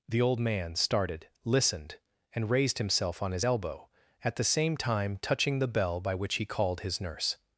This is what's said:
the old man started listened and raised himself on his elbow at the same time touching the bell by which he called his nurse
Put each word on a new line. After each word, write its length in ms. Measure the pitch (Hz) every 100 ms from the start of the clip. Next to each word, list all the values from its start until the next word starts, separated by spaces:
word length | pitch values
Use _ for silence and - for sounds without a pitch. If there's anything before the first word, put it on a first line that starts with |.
| -
the 140 | 117
old 180 | 123 120
man 360 | 117 104 85
started 520 | 82 - 107 92 80 - _
listened 540 | 117 131 - 85 76 - _ _ _
and 160 | 117 107
raised 300 | 127 139 -
himself 420 | 104 - 92 -
on 100 | 95
his 140 | 92
elbow 460 | 123 120 85 71 - _ _ _
at 140 | 120 -
the 80 |
same 320 | 117 - 160 156
time 420 | 127 107 101 98
touching 400 | - 139 - 135
the 100 | 131
bell 320 | 110 92 87
by 140 | 95
which 220 | 92 98 -
he 80 |
called 360 | 107 - 95 90
his 200 | 101 -
nurse 360 | 90 76 - - _